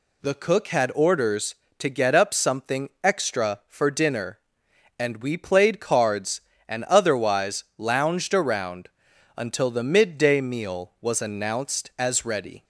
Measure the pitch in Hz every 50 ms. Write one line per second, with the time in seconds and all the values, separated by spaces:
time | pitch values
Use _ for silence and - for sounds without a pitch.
0 | _ _ _ _ - 139 139 _ - - 170 214 - - 170 156 131 127 - 143
1 | 151 175 185 151 120 110 104 107 - - - _ _ _ _ _ - 143 127 131
2 | 127 127 139 170 208 202 - - - 143 131 135 _ - 135 131 139 - _ _
3 | - 190 196 - - - - 131 113 107 101 - _ _ - - 147 147 139 143
4 | 156 151 135 110 95 90 101 _ _ _ _ _ _ _ _ _ _ _ _ -
5 | 123 120 113 110 120 143 160 180 - - 190 190 202 220 202 - - - 156 123
6 | 117 110 104 104 95 - - - _ _ _ _ _ - 110 113 117 - 175 208
7 | 185 175 139 123 113 107 101 98 98 101 98 - - _ _ - 107 113 120 131
8 | 147 160 175 180 - - - 190 165 127 110 101 92 90 90 90 90 - _ _
9 | _ _ _ _ _ _ _ - 120 117 - - 131 127 117 120 117 135 170 208
10 | 220 180 156 139 151 143 143 139 131 123 123 120 107 95 92 90 90 - _ _
11 | - 117 117 - 117 107 104 101 104 107 110 123 139 - - - - - _ -
12 | 127 127 123 - - 113 110 101 87 85 - - _